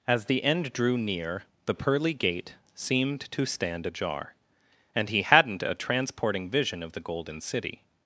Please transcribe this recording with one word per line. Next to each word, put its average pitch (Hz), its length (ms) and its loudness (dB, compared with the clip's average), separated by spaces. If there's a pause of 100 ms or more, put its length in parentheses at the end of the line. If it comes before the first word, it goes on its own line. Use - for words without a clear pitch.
As 120 180 2
the 131 180 2
end 151 300 2
drew 123 240 2
near 92 460 -2 (220)
the 110 80 0
pearly 147 400 0
gate 90 420 -2 (180)
seemed 135 480 0 (100)
to 139 140 0
stand 85 400 -4
ajar, 82 500 -4 (600)
and 107 140 0
he 107 120 2
hadn't 120 420 4
a 92 120 0
transporting 110 760 -2
vision 110 320 -2
of 82 120 -8
the - 60 -6
Golden 82 400 -6
City. - 440 -6 (220)